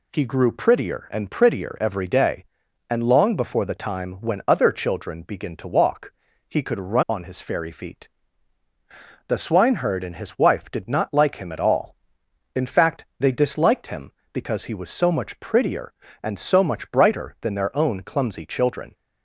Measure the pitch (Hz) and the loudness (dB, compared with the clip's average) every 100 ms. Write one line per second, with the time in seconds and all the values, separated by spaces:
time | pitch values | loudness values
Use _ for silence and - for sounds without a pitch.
0 | _ - 123 131 123 117 - 233 98 67 | _ -4 -2 2 2 4 4 4 2 -6
1 | - 110 101 - 240 123 80 - 107 98 | -6 -6 -6 4 4 4 -6 -2 -2 -2
2 | 92 127 110 65 _ _ _ _ _ 117 | 0 2 2 0 _ _ _ _ _ -2
3 | 117 127 208 175 120 117 95 92 107 92 | 4 4 4 0 -2 -2 -2 -4 -4 -6
4 | 90 95 110 104 - 175 233 - 123 92 | -6 -6 -4 -2 2 4 2 0 -4 -4
5 | - 82 82 98 87 82 90 113 127 - | -6 -10 -10 -10 -10 -10 -2 0 0 -2
6 | - _ _ _ _ 156 135 104 92 113 | -20 _ _ _ _ -4 -2 -6 -2 0
7 | 156 101 82 90 - 92 82 82 87 - | 0 -4 -6 -14 -6 -6 -6 -10 -14 -14
8 | - _ _ _ _ _ _ _ _ - | -20 _ _ _ _ _ _ _ _ -20
9 | - - _ 120 - 170 240 196 120 95 | -20 -20 _ -4 2 4 4 2 0 -2
10 | 90 87 104 - 156 95 - 113 98 143 | -4 -8 -12 2 2 2 -2 -8 -2 -2
11 | 156 147 151 - 92 82 98 90 - _ | 0 2 2 0 -10 -2 0 0 -2 _
12 | _ _ _ _ _ 131 131 - 165 - | _ _ _ _ _ -6 0 2 2 0
13 | - _ 135 131 147 - 170 262 - 80 | -20 _ 0 2 0 2 2 2 -4 -12
14 | 67 _ _ 127 - 107 - 101 92 - | -12 _ _ -10 -4 -6 -6 -8 -8 0
15 | 175 156 104 - - 233 220 82 57 _ | 0 0 -4 -12 0 0 2 -4 -8 _
16 | - - 110 104 - 185 175 107 - 123 | -20 -10 -8 -6 2 4 4 -2 -2 4
17 | 185 147 67 _ 113 98 98 139 156 95 | 4 4 -10 _ -4 -2 -2 0 0 -2
18 | - 147 123 - 78 - 127 - 57 _ | -4 -2 -2 -6 -8 -2 -2 -2 -14 _
19 | _ _ | _ _